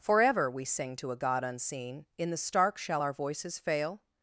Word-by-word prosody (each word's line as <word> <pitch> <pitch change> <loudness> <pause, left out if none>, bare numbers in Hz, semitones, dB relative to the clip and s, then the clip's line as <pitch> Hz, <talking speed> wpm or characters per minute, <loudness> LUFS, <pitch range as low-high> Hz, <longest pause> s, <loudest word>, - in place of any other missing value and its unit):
Forever 220 - +6
we 130 +1 -7
sing 130 0 -2
to 130 0 -6
a - - -4
god 130 0 0
unseen 125 +3 -5
In 170 0 -2
the 165 - -3
stark 185 +5 +3
shall 155 -5 -1
our 145 -1 +1
voices 150 +5 -5
fail? 160 +4 -1
145 Hz, 200 wpm, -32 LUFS, 130-170 Hz, -, Forever